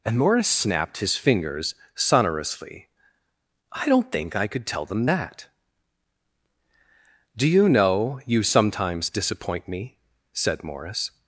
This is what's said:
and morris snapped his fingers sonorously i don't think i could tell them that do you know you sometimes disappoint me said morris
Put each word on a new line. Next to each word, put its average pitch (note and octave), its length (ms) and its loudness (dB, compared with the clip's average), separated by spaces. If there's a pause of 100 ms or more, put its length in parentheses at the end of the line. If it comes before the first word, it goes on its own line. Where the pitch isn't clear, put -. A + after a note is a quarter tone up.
and A2+ 140 -2
morris G3+ 300 2
snapped - 500 -2
his - 180 -2
fingers D#2 600 0 (200)
sonorously - 920 -2 (800)
i - 140 -6
don't C4 260 2
think D#2+ 240 -4
i G#2 120 0
could A#2 180 -8
tell D#2 200 -6
them A2 220 -2
that D3+ 420 -4 (1900)
do B2 120 0
you F#3+ 220 6
know A2 560 2
you A#2 180 2
sometimes F#2+ 680 2
disappoint - 580 -6
me F#2+ 300 -10 (360)
said - 300 -4
morris D#2 480 -8 (160)